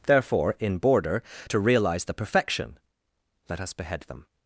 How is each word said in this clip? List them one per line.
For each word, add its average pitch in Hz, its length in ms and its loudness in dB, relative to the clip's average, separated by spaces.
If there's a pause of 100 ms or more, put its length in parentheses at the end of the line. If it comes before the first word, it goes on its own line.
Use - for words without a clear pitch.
Therefore, 113 560 2
in 98 180 -2
border 101 460 2 (260)
to 110 100 0
realize 101 460 2
the 90 80 -6
perfection, 85 640 -2 (720)
let 85 120 -6
us 92 120 -10
behead 85 300 -8
them. - 240 -16 (180)